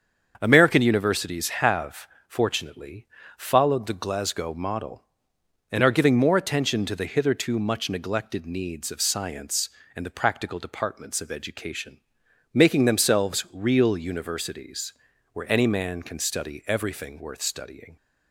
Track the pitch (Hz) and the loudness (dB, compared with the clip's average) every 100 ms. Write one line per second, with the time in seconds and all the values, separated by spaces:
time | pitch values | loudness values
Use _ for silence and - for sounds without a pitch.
0 | _ _ _ - 110 143 170 147 120 107 | _ _ _ -4 6 8 8 6 4 4
1 | 104 95 90 87 - - 127 92 73 - | 2 0 -4 -6 -4 2 2 2 -4 -12
2 | - _ _ - 110 - 73 - 71 92 | -20 _ _ 0 0 0 -8 -14 -16 -16
3 | _ - - - - 127 143 135 107 95 | _ -20 -20 -16 2 4 4 2 -2 -6
4 | 98 98 101 - 82 80 92 110 69 - | -4 -2 -2 -4 -6 -4 -4 -4 -6 -14
5 | _ _ _ _ _ _ _ 107 127 123 | _ _ _ _ _ _ _ 2 4 6
6 | 147 120 139 185 - 143 135 113 98 98 | 4 4 4 2 0 -2 0 -2 -2 -4
7 | 90 - 143 123 - 117 107 113 - 92 | -2 0 2 0 -2 -2 -2 -2 -4 -6
8 | 90 107 - 92 85 92 90 82 - 78 | -4 -4 -4 -10 -6 -6 -6 -8 -10 -4
9 | - 104 92 71 71 - - - - - | -2 -2 -6 -8 -6 -6 -6 -10 -16 -10
10 | 90 - 117 - 101 90 - - 107 - | -10 -2 -2 -2 -8 -8 -12 -6 -6 -6
11 | 78 - 76 76 - - 85 76 - 67 | -10 -8 -8 -10 -10 -12 -10 -10 -12 -18
12 | _ _ _ _ _ 117 160 156 120 107 | _ _ _ _ _ 6 6 8 4 4
13 | - 107 98 90 - 92 110 127 120 95 | 4 4 2 -4 -8 -4 2 4 4 2
14 | 82 87 82 82 - 76 - - - _ | -4 -6 -6 -6 -8 -10 -12 -10 -12 _
15 | _ _ _ - 82 110 123 101 92 87 | _ _ _ -12 0 2 4 2 -2 -6
16 | - 80 - - 76 73 - 107 104 - | -10 -8 -6 -6 -8 -10 -4 -2 -2 -8
17 | 71 73 78 67 - - 65 67 - 85 | -14 -14 -14 -8 -8 -8 -14 -18 -20 -20
18 | _ _ _ | _ _ _